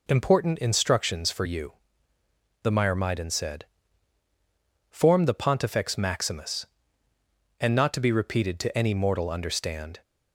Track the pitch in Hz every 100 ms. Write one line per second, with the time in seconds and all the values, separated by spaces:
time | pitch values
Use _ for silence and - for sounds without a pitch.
0 | - 135 - 190 165 165 120 107 - 120
1 | - 85 85 - 90 85 73 _ _ _
2 | _ _ _ _ _ _ 113 107 101 92
3 | 92 85 82 - 80 73 - _ _ _
4 | _ _ _ _ _ _ _ _ _ -
5 | 156 180 156 113 - 135 113 110 - -
6 | 95 87 - 80 - - - _ _ _
7 | _ _ _ _ _ _ 120 120 143 -
8 | 123 113 104 120 95 87 117 117 113 98
9 | 98 92 85 85 82 - 92 78 78 85
10 | _ _ _